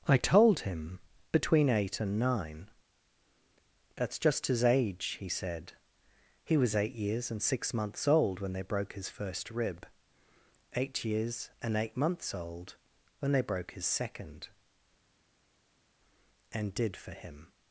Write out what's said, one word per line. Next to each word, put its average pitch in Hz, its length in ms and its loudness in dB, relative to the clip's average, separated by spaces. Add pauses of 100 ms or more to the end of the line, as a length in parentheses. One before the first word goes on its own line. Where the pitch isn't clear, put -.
I 139 100 8
told 208 440 6
him 85 380 -6 (320)
between 151 380 4
eight 107 300 2
and 101 180 0
nine. 98 540 -2 (1200)
"That's - 220 -4
just - 300 0
his 120 160 2
age," 120 560 2
he 95 100 -8
said. 85 440 -6 (680)
"He 160 140 2
was 123 180 2
eight 107 200 2
years 110 340 -2
and 110 120 -4
six - 300 -2
months 107 360 -2
old 123 320 4
when 95 140 -2
they 95 100 -4
broke 101 300 -2
his 98 160 -8
first - 420 -8
rib; 110 340 -4 (880)
eight - 320 -4
years 110 460 -4 (100)
and 110 160 0
eight 110 180 -2
months 160 380 -2
old 85 440 -8 (420)
when 139 120 0
they 135 100 4
broke 92 300 -2
his 92 140 -8
second, 80 640 -6 (2000)
and 104 240 -4
did 110 220 0
for - 160 -14
him." 78 400 -14 (180)